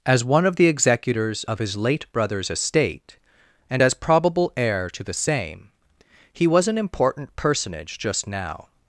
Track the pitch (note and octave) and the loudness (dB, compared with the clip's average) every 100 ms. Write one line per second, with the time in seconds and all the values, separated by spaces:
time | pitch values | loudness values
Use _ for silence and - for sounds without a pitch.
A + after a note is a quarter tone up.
0 | - B2+ A#2+ D3 F#3 F3+ E3+ D3 B2+ A#2+ | 2 2 4 2 2 4 2 4 2 2
1 | - A2+ A2 G#2+ - A2 A2 G#2 A2+ D3+ | 0 -2 -2 -4 -6 -4 -4 -2 -2 -2
2 | - A#2+ G#2 G2+ F#2 E2 - D#3 A2+ D2 | -4 -2 -2 -2 -4 -4 0 0 0 -4
3 | - _ _ _ _ _ _ C3 C3 - | -18 _ _ _ _ _ _ 2 2 2
4 | - D#3+ F3 E3+ F3 - A#2 G2 F2+ - | 2 4 4 0 -2 0 -2 -2 -4 -8
5 | G2+ F#2+ - C#3+ E2 E2+ - _ _ _ | -8 -4 -2 -2 -4 -12 -20 _ _ _
6 | _ _ _ - E3+ E3+ F#3 A3 G3+ - | _ _ _ 0 4 4 4 -2 -4 0
7 | B2+ D3 C#3 - D3 C#3+ - D#2+ D#2+ - | 0 0 -12 -2 -2 -2 -4 -10 -12 -6
8 | A2+ - - G2 F2 - - _ | -4 -4 -6 -8 -8 -10 -16 _